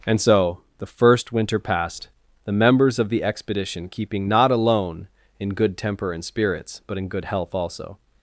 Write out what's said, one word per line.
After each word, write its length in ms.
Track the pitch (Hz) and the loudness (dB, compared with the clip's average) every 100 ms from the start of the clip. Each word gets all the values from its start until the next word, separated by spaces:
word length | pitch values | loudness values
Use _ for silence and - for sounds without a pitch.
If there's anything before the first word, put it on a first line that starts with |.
And 140 | - 110 | 0 2
so 400 | - 104 90 87 _ _ | 4 4 4 -2 _ _
the 60 | |
first 460 | - _ 120 120 - | -16 _ 4 4 2
winter 280 | 117 107 110 | -2 -2 -2
passed, 480 | - 87 85 - - _ _ _ | -2 -2 -2 -8 -20 _ _ _
the 60 | - | -4
members 460 | 101 117 131 135 117 | 4 4 6 4 2
of 120 | 107 | -2
the 140 | 110 | 0
expedition 640 | 92 104 - 101 95 90 90 | -2 -6 -6 -6 -4 -8 -10
keeping 440 | - 107 101 98 | -8 -6 -4 2
not 220 | 110 131 | 4 4
alone 580 | 120 113 110 92 82 95 _ _ _ | 4 2 2 0 -8 -16 _ _ _
in 100 | 101 | -6
good 260 | 95 110 92 | 0 0 0
temper 360 | 107 101 95 | -6 -4 -6
and 120 | 85 | -6
spirits, 580 | 85 - 104 82 - - - | -8 -2 -2 -2 -8 -20 -10
but 120 | 95 | -8
in 100 | 92 | -6
good 160 | 98 - | -6 -4
health 280 | 101 87 | -6 -4
also. 440 | 92 85 - 82 101 _ _ | -6 -6 -8 -14 -16 _ _